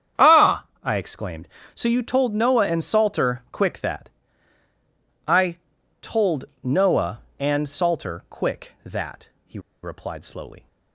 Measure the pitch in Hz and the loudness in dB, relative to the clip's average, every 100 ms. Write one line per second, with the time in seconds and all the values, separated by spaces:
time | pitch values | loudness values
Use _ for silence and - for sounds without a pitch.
0 | _ - 285 320 196 170 - _ - 208 | _ 4 6 8 6 0 -10 _ -2 -2
1 | 185 - 98 82 80 - - - 233 240 | -2 -6 -6 -8 -12 -20 -20 -4 0 0
2 | 240 262 254 208 240 254 180 165 - 214 | 0 0 0 0 2 2 2 -2 2 2
3 | 214 190 127 123 _ - 190 - 95 76 | 2 2 0 -2 _ -2 -2 -2 -6 -6
4 | - _ _ _ _ _ _ _ _ _ | -12 _ _ _ _ _ _ _ _ _
5 | _ _ - 180 185 170 _ _ _ _ | _ _ 0 2 2 -6 _ _ _ _
6 | - 220 202 147 - _ 127 156 196 131 | -4 0 0 0 -6 _ -2 2 2 2
7 | 87 107 - _ 143 147 147 - 175 160 | 0 -6 -18 _ -2 0 -2 -2 0 0
8 | - 85 _ - 165 - - _ - 101 | -4 -10 _ -4 -4 -4 -14 _ -10 -8
9 | 78 - - _ _ 107 - _ 87 80 | -8 -12 -20 _ _ -16 -16 _ -14 -10
10 | - 82 - - 69 50 _ _ _ | -10 -10 -10 -12 -12 -16 _ _ _